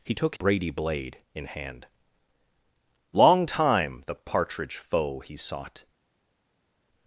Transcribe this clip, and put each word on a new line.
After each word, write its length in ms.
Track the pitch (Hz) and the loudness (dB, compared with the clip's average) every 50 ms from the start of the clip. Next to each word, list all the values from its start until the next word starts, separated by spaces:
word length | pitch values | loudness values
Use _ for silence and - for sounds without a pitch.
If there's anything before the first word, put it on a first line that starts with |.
| _ | _
He 100 | - 113 | -6 -4
took 220 | - 160 160 | -2 -2 -4
brady 380 | - - 92 98 101 98 87 82 | -4 0 2 2 2 2 -2 -4
blade 480 | 76 - 78 80 78 71 65 64 - - _ _ _ | -4 -4 -4 -2 -2 -4 -6 -10 -14 -18 _ _ _
in 100 | 78 71 | -12 -12
hand; 420 | - - - 71 67 62 62 - _ _ _ _ _ _ _ _ _ _ _ _ _ _ _ _ _ _ _ _ _ _ _ _ _ | -10 -12 -12 -12 -12 -14 -16 -20 _ _ _ _ _ _ _ _ _ _ _ _ _ _ _ _ _ _ _ _ _ _ _ _ _
Long 340 | - 92 - 151 180 180 175 | 6 8 8 8 8 6 2
time 560 | - - - 156 143 117 95 80 71 65 62 - | -2 0 2 2 4 4 2 0 -2 -6 -12 -10
the 80 | - 82 | -10 -10
partridge 640 | _ _ - - 95 82 - - - 78 73 - | _ _ -2 -2 -2 0 -2 -4 -8 -8 -8 -10
foe 440 | - - _ - 82 78 71 67 65 | -16 -8 _ -2 0 0 -2 -6 -10
he 160 | - - 76 | -12 -14 -10
sought. 480 | 71 - - - 71 67 - _ - - _ _ _ _ _ _ _ _ _ _ _ _ _ _ _ _ _ _ _ _ _ _ _ _ | -8 -8 -8 -8 -8 -12 -14 _ -20 -20 _ _ _ _ _ _ _ _ _ _ _ _ _ _ _ _ _ _ _ _ _ _ _ _